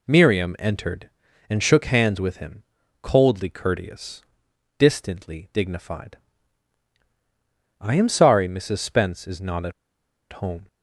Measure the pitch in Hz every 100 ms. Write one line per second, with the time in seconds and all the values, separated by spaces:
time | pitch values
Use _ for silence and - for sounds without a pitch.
0 | - 156 160 95 90 - 107 101 - 92
1 | - _ _ _ _ 110 - - - 123
2 | 113 95 92 - 80 104 _ _ _ _
3 | - 135 135 98 95 - 92 90 87 -
4 | - - _ _ _ _ _ _ 143 -
5 | - 95 - 80 95 107 92 87 - 80
6 | 90 - _ _ _ _ _ _ _ _
7 | _ _ _ _ _ _ _ _ 104 151
8 | 226 - 151 104 92 92 - 104 - 123
9 | 95 87 - 87 92 87 85 - _ _
10 | _ _ _ - 98 85 95 _